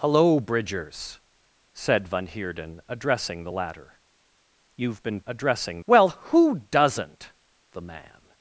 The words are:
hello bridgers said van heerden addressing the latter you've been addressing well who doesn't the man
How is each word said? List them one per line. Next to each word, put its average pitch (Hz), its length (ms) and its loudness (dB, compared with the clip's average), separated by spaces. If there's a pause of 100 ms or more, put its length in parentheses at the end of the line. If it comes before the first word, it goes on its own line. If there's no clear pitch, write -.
hello 151 380 4
bridgers 101 800 -6 (520)
said 123 340 0
van 92 180 -4
heerden 85 640 -10
addressing 117 560 -4
the 87 80 -8
latter 82 500 -8 (760)
you've 120 240 -6
been 107 240 -6
addressing 117 600 -4
well 214 220 8 (240)
who 311 280 6 (120)
doesn't 123 640 0 (400)
the 90 100 -12
man 80 580 -18